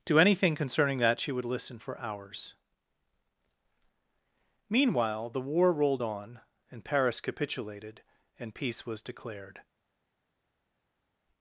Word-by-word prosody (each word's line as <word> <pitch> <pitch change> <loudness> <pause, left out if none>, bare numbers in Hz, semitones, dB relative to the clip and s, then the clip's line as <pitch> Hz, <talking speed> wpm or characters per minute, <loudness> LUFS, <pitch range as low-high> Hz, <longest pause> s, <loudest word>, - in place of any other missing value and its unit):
To 155 -3 +5
anything 185 -2 +6
concerning 140 -1 +1
that 120 -1 +4
she 145 - -1
would 125 -2 -3
listen 125 0 -4
for 130 +3 -10
hours. 105 -3 -8 2.1
Meanwhile 120 - +2
the 130 +2 -4
war 170 +7 +3
rolled 145 -5 +1
on, 110 +1 -6 0.3
and 120 -3 -15
Paris 130 -5 +2
capitulated, 110 -6 -6 0.4
and 115 -4 -10
peace 120 -4 -2
was 110 -1 -7
declared. 100 -5 -11
125 Hz, 110 wpm, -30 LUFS, 110-145 Hz, 2.1 s, anything